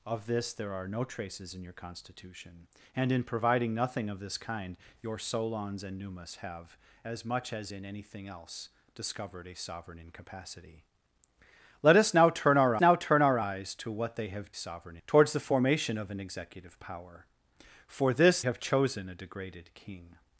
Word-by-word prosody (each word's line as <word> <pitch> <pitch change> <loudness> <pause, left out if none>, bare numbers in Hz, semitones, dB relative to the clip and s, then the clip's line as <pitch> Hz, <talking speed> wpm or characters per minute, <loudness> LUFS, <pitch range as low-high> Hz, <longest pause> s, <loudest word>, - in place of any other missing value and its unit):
Of 110 -1 -7
this 120 0 -3
there 105 -4 -8
are 95 0 -8
no 110 +5 -4
traces 95 -7 -10
in 95 0 -14
your 90 0 -16
Constitution; 90 -1 -17 0.3
and 130 0 0
in 130 -1 +1
providing 120 0 0
nothing 125 -2 -3
of 100 -2 -10
this 100 -1 -8
kind, 100 -6 -8 0.3
your 110 -1 -8
Solons 110 -4 -5
and 95 -1 -11
Numas 90 -4 -13
have, 85 0 -13 0.3
as 115 0 -9
much 125 +1 -5
as 105 -2 -8
in 100 -1 -12
anything 100 +1 -14
else, 90 -4 -13 0.3
discovered 90 -1 -9
a 90 -1 -16
sovereign 85 0 -11
incapacity. 85 +1 -17 1.0
Let 155 +5 +10
us 215 -1 +5
now 165 0 +8
turn 150 -4 +3
our 130 -3 +5
now 175 0 +8
turn 155 -4 +3
our 135 -5 +4
eyes 95 -2 -6
to - - -9
what 115 +2 -6
they 110 -2 -6
have 105 +1 -12
sovereign 85 0 -11
towards 150 0 +7
the 150 - -2
formation 135 -3 +1
of 105 -1 -9
an 100 - -8
executive 90 -2 -13
power. 85 0 -15 0.6
For 130 -2 0
this 180 +4 +6
have 125 -2 -3
chosen 130 -8 0
a 90 - -13
degraded 90 -2 -14
king. 85 -4 -18
105 Hz, 175 wpm, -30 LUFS, 90-125 Hz, 1.0 s, Let